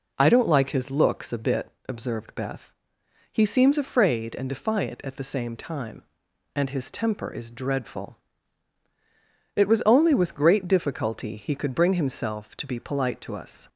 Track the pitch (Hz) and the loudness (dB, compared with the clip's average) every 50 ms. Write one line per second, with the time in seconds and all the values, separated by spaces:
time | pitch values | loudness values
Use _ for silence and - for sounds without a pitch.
0 | _ _ _ - 139 156 220 254 - - 160 139 135 - - 131 127 - 139 143 | _ _ _ 2 4 6 6 4 4 4 4 4 4 2 -2 -4 -4 -2 2 2
1 | 147 - - - - - 123 110 110 127 117 113 - - _ _ _ - 123 113 | 2 2 2 -2 -6 -8 -8 -4 0 0 0 0 -2 -8 _ _ _ -10 -10 -6
2 | 113 127 117 110 - - _ - 107 104 - - - _ _ _ _ _ _ _ | -4 -4 -4 -4 -6 -8 _ -8 -6 -6 -8 -12 -16 _ _ _ _ _ _ _
3 | _ _ _ _ _ _ _ - 214 214 - 254 254 269 285 302 269 - - 247 | _ _ _ _ _ _ _ 0 0 2 4 4 4 4 4 2 -2 0 2 2
4 | 214 165 123 113 113 113 - - 131 127 131 - - 220 220 214 139 120 - - | 4 4 2 0 -4 -6 -6 -6 -6 -6 -6 -4 -4 -2 -2 -2 -2 -4 -6 -8
5 | - 131 - - 131 - - 135 120 117 117 - - - 165 147 123 - - - | -10 -10 -8 -8 -8 -6 -4 -4 -4 -4 -8 -10 -8 -8 -6 -6 -6 -8 -10 -14
6 | _ _ _ _ _ _ _ _ _ _ _ 143 143 131 131 135 127 - - - | _ _ _ _ _ _ _ _ _ _ _ -4 -4 -2 -4 -6 -6 -6 -6 -2
7 | 220 226 208 - - 107 - - 117 117 120 - 131 135 135 135 113 - - 98 | -2 -2 -2 -2 -6 -8 -6 -8 -10 -10 -10 -6 -4 -2 -2 -2 -4 -6 -8 -8
8 | 98 - 113 _ _ _ _ _ _ _ _ _ _ _ _ _ _ _ _ _ | -10 -10 -14 _ _ _ _ _ _ _ _ _ _ _ _ _ _ _ _ _
9 | _ _ _ _ _ _ _ _ _ _ _ 202 202 190 226 220 - 214 233 277 | _ _ _ _ _ _ _ _ _ _ _ 2 4 4 4 4 6 4 6 6
10 | 320 339 294 208 180 - - - 143 165 190 214 - 170 - - - 147 127 - | 6 4 4 2 2 0 0 2 4 4 4 4 2 2 0 2 2 -2 -4 -2
11 | 127 113 113 - - 107 107 101 - - 143 - - 147 123 - 170 185 190 175 | -2 -4 -2 -4 -8 -8 -8 -8 -6 -6 -4 -2 -4 -4 0 2 2 2 2 2
12 | 156 131 - - - 110 107 107 107 _ - - - 123 131 117 _ - 143 143 | 0 0 -2 -2 -4 -4 -4 -6 -10 _ -12 -12 -8 -6 -6 -8 _ -4 -2 -2
13 | 131 123 - - - - 107 95 - - - - - - _ | -2 -2 -2 -6 -8 -8 -8 -8 -8 -12 -16 -20 -20 -20 _